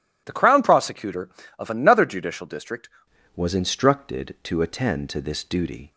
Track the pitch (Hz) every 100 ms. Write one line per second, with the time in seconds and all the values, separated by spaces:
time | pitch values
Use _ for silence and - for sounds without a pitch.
0 | _ _ - - 226 277 220 151 - -
1 | 101 87 95 - - - 107 113 160 226
2 | 175 95 85 - 82 76 - 117 - _
3 | _ _ _ - 87 92 92 - 135 139
4 | - 65 67 - - 85 82 - 127 73
5 | 71 78 69 76 - 90 80 58 71